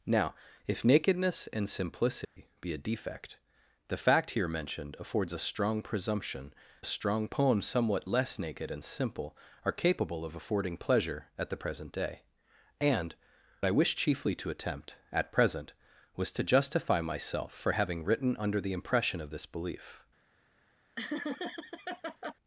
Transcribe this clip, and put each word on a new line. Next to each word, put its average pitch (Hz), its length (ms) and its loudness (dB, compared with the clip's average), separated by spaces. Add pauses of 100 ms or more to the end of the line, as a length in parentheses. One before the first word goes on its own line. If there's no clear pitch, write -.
Now, 104 280 2 (340)
if - 180 -2
nakedness 175 600 4
and 104 220 -2
simplicity - 800 -2 (120)
be 87 140 -4
a - 40 -4
defect, - 600 -6 (500)
the 95 100 -2
fact 156 340 4
here 95 160 0
mentioned 76 520 -4
affords 95 340 -2
a 82 60 -4
strong 107 420 0
presumption 98 720 -4 (320)
strong 107 440 0
poems 127 360 4
somewhat 113 420 2
less 120 320 0
naked 78 320 -6
and 73 120 -6
simple 78 520 -4 (300)
are 98 60 2
capable 87 540 0
of 80 100 -6
affording 95 420 -2
pleasure 82 500 0 (100)
at - 120 -4
the 92 80 -4
present 80 340 -6
day; 90 300 -4 (580)
and, 110 360 2 (500)
I 95 60 4
wish 131 240 4
chiefly 117 400 0
to - 140 -6
attempt, - 480 -6 (120)
at - 220 0
present, 85 400 2 (460)
was 92 160 -2
to 95 100 -2
justify 127 560 2
myself - 540 -2
for - 180 -2
having 85 320 0
written 113 340 2
under 104 220 0
the 95 140 -2
impression 90 480 0
of 76 80 -8
this 78 160 -6
belief. - 600 -8 (2500)